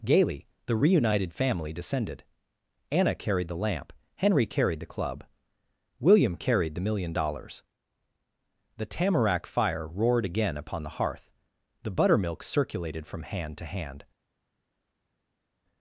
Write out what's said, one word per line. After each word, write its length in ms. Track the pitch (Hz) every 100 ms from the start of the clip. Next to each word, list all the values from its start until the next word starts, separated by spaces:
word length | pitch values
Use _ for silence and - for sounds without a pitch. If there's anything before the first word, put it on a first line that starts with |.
Gaily 440 | 104 170 127 71 - _
the 100 | -
reunited 560 | 113 151 185 113 107 90
family 400 | - 131 92 78
descended. 500 | 80 - 135 104 67 - _ _ _ _ _ _
Anna 220 | 156 175
carried 340 | 87 - 95 85
the 100 | 85
lamp, 360 | 107 82 - - _
Henry 300 | - 208 170
carried 340 | 110 - 110 78
the 120 | -
club. 320 | - 76 65 - _ _ _ _ _ _ _
William 360 | 139 208 117
carried 400 | 85 - 113 80
the 60 | 80
million 320 | 98 107 85
dollars. 520 | 82 78 73 50 - _ _ _ _ _ _ _ _ _ _ _ -
The 80 |
tamarack 600 | - - 190 170 110 87 -
fire 400 | - 104 80 80
roared 380 | 87 113 120
again 320 | 101 95 104 73
upon 260 | - 85
the 160 | 76 -
hearth. 320 | 90 69 _ _ _ _ _ _
The 80 | 113
buttermilk 520 | 95 196 135 87 82
circulated 640 | - - 135 98 85 78 78
from 160 | 87
hand 340 | 80 98 78 76
to 80 |
hand. 400 | 78 95 73 69 - _ _ _ _ _ _ _ _ _ _ _ _ _ _ _ _ _